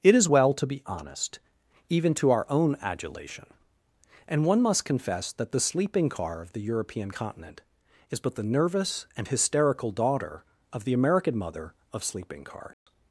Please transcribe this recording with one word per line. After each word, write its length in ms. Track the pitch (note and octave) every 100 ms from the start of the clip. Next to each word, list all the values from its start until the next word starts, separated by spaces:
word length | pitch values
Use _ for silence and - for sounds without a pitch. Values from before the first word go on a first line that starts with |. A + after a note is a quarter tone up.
It 120 | F#3
is 120 | B3
well 280 | F3 C#3 C3+
to 140 | C#3 C3+
be 140 | C#3
honest, 560 | - F#2+ D2 C2+ - - _ _ _ _ _
even 260 | E3+ E3
to 160 | D3+ C#3
our 140 | A#2 -
own 280 | C#3+ E3 C#3
adulation, 680 | G2 E2+ D#2+ - D2 - - _ _ _ _ _ _ - -
and 160 | D3+
one 160 | D#3 G#3+
must 240 | A#3 F#3+
confess 480 | - C3 - F2+ -
that 180 | - F#2
the 80 | B2+
sleeping 480 | - E3+ G3 G3 D#3
car 340 | - E2 E2
of 120 | E2+
the 80 | A#2
European 500 | G#2 A2+ G#2+ A#2 G2
continent 540 | - A2 - E2 - _ _ _ _ _
is 100 | B2+
but 140 | B2+
the 80 | B2
nervous 640 | G#2+ C3 E3+ F#3+ F#3+ - - -
and 120 | G#2
hysterical 600 | C3 - D3 D3 - A#2
daughter 520 | G2 A#2+ C#3 D#2 D#2 _ _ _
of 140 | B2+
the 80 | A2
American 420 | B2 C3+ F#3 E3+
mother 380 | A2+ F2 D#2+ D#2+ _ _
of 100 | A2
sleeping 400 | - F#2+ - D2
cars. 460 | C2+ - - - _ _ _